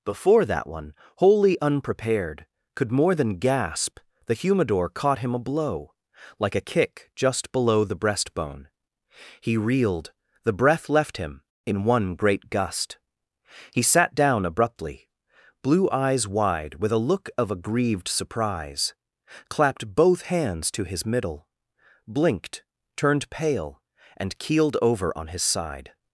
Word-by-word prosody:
Before - - +4
that - - -3
one, 80 -2 -12 0.2
wholly 200 -1 +6
unprepared, 110 - -2 0.3
could - - -2
more 150 +9 +4
than 115 - -1
gasp, 130 +5 -1 0.3
the - - 0
humidor 165 - +1
caught 140 -2 0
him 125 -1 -3
a - - -3
blow 135 - -4 0.4
like - - -1
a - - 0
kick - - -2
just 130 -1 0
below 115 -4 +3
the - - -5
breastbone. 80 -9 -3 0.7
He 115 -1 -1
reeled, 110 - 0 0.3
the - - +2
breath 145 +5 +3
left 150 0 +2
him 70 -6 -9 0.2
in 100 +1 -2
one 115 -7 +2
great 100 -1 0
gust, - - -3 0.7
he 125 - +1
sat 170 +9 +6
down 140 -10 +3
abruptly 115 +8 -3 0.5
blue 165 +8 +4
eyes 130 -4 +1
wide 95 -7 -1
with 110 +1 -2
a 115 0 +2
look 190 +9 -1
of 120 -3 0
aggrieved 105 +1 -2
surprise 80 -11 -2 0.6
clapped 130 -9 0
both 175 +1 +5
hands 140 - -1
to 100 - -4
his 90 -1 -5
middle, 110 -11 -4 0.6
blinked, - - -1 0.3
turned 145 -2 +1
pale, 145 - -3 0.4
and 95 -1 -6
keeled 155 -1 +1
over 115 0 +2
on 80 -1 -9
his 90 0 -4
side. 70 -6 -1
115 Hz, 140 wpm, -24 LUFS, 90-140 Hz, 0.7 s, wholly